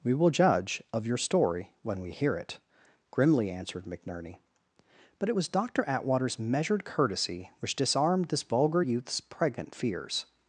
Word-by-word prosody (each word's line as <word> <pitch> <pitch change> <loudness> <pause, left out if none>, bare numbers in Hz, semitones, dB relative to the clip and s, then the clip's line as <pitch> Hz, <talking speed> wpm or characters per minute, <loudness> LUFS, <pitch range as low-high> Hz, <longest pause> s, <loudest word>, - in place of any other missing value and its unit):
"We 125 - +2
will 170 +4 +5
judge 145 - +4
of 115 -1 -3
your 120 +1 0
story 100 - +1
when 100 -4 -4
we 90 - -9
hear - - 0
it," - - -9 0.5
grimly 130 -7 +4
answered 90 0 -8
McNerney. 85 -1 -11 0.8
But 195 - -1
it 235 - +1
was 185 -7 0
Doctor 195 +7 0
Atwater's 130 -2 0
measured 150 - 0
courtesy 90 +2 -1
which - - -3
disarmed 155 +7 +2
this 150 -1 0
vulgar 150 +8 +3
youth's 125 -7 0
pregnant - - -3
fears. - - -3
130 Hz, 155 wpm, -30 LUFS, -, 0.8 s, will